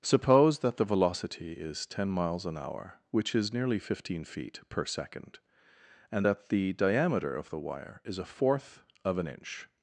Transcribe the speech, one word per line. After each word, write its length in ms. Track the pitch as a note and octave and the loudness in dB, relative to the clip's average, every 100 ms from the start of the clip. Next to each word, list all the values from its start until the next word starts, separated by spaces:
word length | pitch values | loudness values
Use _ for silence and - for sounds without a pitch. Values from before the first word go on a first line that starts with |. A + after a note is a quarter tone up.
Suppose 560 | - C3+ - C3 D#3 D3 | 4 2 8 8 8 4
that 180 | B2+ - | -2 0
the 80 | |
velocity 680 | G#2 G2 F2+ F2+ - - E2 | 2 4 4 2 -8 -8 -10
is 320 | E2 - - | -8 -8 -8
ten 240 | - - G2 | -8 -4 -2
miles 360 | F#2 E2+ F2 | 0 -2 -2
an 120 | F#2 D#2 | -6 -8
hour, 420 | C#2 - - - _ | -8 -10 -12 -18 _
which 220 | A2+ G#2+ | -2 0
is 200 | A#2 G#2 | 0 0
nearly 260 | A#2+ B2+ G#2+ | -2 -2 -2
fifteen 440 | - G2 - E2+ | -2 -6 -4 -8
feet 360 | D#2+ - B1 - _ | -6 -10 -10 -14 _
per 180 | - | -6
second, 540 | C#2+ - C#2 - - - _ _ _ _ - - _ | -6 -8 -10 -12 -16 -20 _ _ _ _ -20 -20 _
and 140 | G#2+ | 0
that 260 | G#2 G2+ _ | 2 2 _
the 240 | G#2 F#2+ | 0 0
diameter 640 | F#2 G2 A2+ E3+ A2 D2 | 2 2 4 2 0 -2
of 140 | C2+ - | -6 -6
the 100 | D#2+ | -8
wire 420 | D2 C#2 - - | -6 -8 -10 -14
is 140 | - F#2 | -8 -8
a 60 | |
fourth 560 | F2+ - C3 C#3 - - _ _ | -8 0 2 2 -4 -20 _ _
of 120 | F#2+ F2+ | -2 -2
an 100 | D#2+ | -4
inch. 420 | B1 - - - _ | -8 -14 -16 -16 _